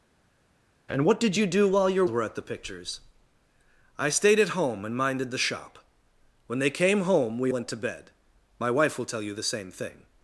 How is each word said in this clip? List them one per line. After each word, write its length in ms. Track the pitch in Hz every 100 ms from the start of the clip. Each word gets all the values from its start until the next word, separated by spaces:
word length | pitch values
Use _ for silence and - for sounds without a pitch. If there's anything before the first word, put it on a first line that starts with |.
| _ _ _ _ _ _ _ _ -
"And 160 | 135 156
what 140 | 220
did 180 | 233
you 100 | 180
do 220 | 208 185 202
while 220 | 196 190
your 160 | 190 180
were 140 | 117
at 100 | 107
the 80 | -
pictures?" 580 | - 110 - 90 90 - - _ _ _ _ _ _ _ _ -
"I 140 | 143
stayed 300 | - 208 214
at 180 | 190 143
home 260 | 143 104
and 140 | 107 120
minded 320 | 135 131 131
the 80 | 127
shop. 480 | - 98 - - _ _ _ _ _ _ _
When 100 | 123
they 140 | 139
came 300 | 139 180 208
home 360 | 180 180 117 117
we 140 | 131
went 180 | 127 117
to 140 | 117
bed. 280 | 110 80 - _ _ _ _ _
My 100 | 120
wife 300 | 123 151 139
will 60 | 117
tell 180 | 117
you 100 | 104
the 80 | 101
same 300 | 101 113 92
thing." 340 | - 107 73 - _